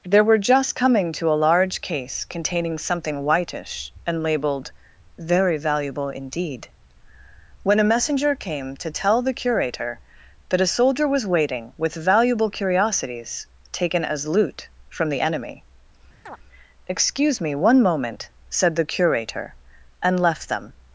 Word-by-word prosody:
There 205 +3 +6
were 220 0 +5
just 260 +6 +4
coming 230 -9 +2
to 160 0 -1
a 155 - +3
large 175 +5 +3
case 140 -7 -5
containing 170 -1 -3
something 155 -3 -3
whitish 145 - -2
and 165 -1 -3
labeled, 150 -3 -2 0.4
"Very 175 -1 +1
valuable 145 -2 -2
indeed," 135 +1 -7 0.9
when 205 +2 +3
a 210 0 +4
messenger 285 +5 +2
came 145 - -7
to 165 - -6
tell 205 +9 +2
the 260 0 -2
Curator 125 - -2 0.5
that 185 - +2
a 190 - +4
soldier 260 +10 +3
was 275 -6 0
waiting 135 -9 -1
with 160 0 -2
valuable 220 +7 +3
curiosities 185 - -1 0.3
taken 175 -1 -1
as 150 -1 -3
loot 190 +8 0 0.2
from - - -2
the - - -2
enemy. - - -3 1.2
"Excuse 285 -5 +1
me 150 -3 -2
one 235 - +6
moment," 140 - -1 0.2
said 170 -3 +2
the 165 - +2
Curator, 150 - -1 0.4
and 180 0 +2
left 170 -3 +1
them. - - -5
170 Hz, 140 wpm, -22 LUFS, 150-210 Hz, 1.2 s, There